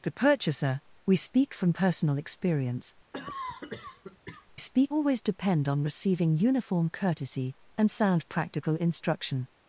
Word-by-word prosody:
The 170 - -3
purchaser, 155 - +2 0.2
we 195 - +5
speak 255 - +2
from 175 -4 +1
personal 165 -5 +2
experience, 145 -7 -2 1.6
speak 275 +3 +2
always 290 -5 0
depend 185 -8 0
on 140 +1 0
receiving 165 +2 +1
uniform 190 -3 +1
courtesy, 140 -8 -3 0.2
and 215 -1 +4
sound 185 -9 +2
practical 155 -1 -2
instruction. 160 -6 -2
170 Hz, 110 wpm, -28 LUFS, 145-200 Hz, 1.6 s, we